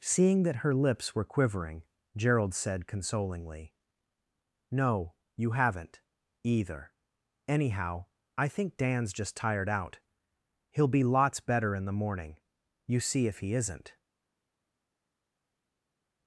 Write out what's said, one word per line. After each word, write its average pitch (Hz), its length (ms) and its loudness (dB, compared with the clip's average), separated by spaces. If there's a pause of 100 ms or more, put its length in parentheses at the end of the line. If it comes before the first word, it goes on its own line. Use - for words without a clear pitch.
Seeing 190 400 4
that 160 140 0
her 147 160 2
lips 131 400 2
were 110 100 0
quivering, 92 640 0 (320)
Gerald 107 380 2
said 95 320 -4
consolingly: 87 880 -6 (960)
"No, 120 420 0 (220)
you 113 160 0
haven't, 113 500 -2 (420)
either. 92 480 -2 (560)
Anyhow, 98 580 -2 (300)
I 139 120 0
think 190 300 -4
Dan's 123 360 0
just - 240 -8
tired 104 320 0
out. 98 300 -4 (720)
He'll 147 160 2
be 135 160 4
lots 131 360 4
better 110 360 0
in 95 100 -4
the 98 60 -4
morning. 98 480 -4 (480)
You 123 120 2
see 123 280 0
if 101 120 -4
he 98 140 -4
isn't." 95 420 -6 (2250)